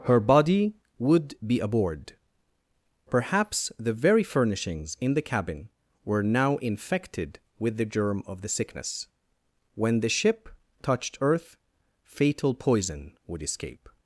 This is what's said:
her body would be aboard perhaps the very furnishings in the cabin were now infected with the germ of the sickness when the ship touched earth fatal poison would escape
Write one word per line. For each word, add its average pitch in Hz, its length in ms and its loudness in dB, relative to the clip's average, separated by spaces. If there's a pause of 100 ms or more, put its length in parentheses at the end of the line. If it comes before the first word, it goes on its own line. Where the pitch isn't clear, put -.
her 123 140 6
body 156 560 4 (220)
would 147 380 2 (100)
be 117 140 2
aboard 98 540 -2 (960)
perhaps 180 680 0
the 113 160 -2
very 180 300 4
furnishings 98 760 -2
in 131 140 0
the 147 80 2
cabin 87 480 -6 (340)
were 104 200 0
now 131 340 2
infected - 800 -6 (200)
with 110 180 -2
the 113 80 0
germ 104 400 -2
of 95 160 -10
the 104 80 -8
sickness - 580 -6 (680)
when 113 240 0
the 113 100 0
ship - 400 -2 (320)
touched - 400 -4
earth 160 360 -2 (460)
fatal 143 520 0
poison 90 580 -2 (140)
would 85 160 -8
escape - 440 -10 (180)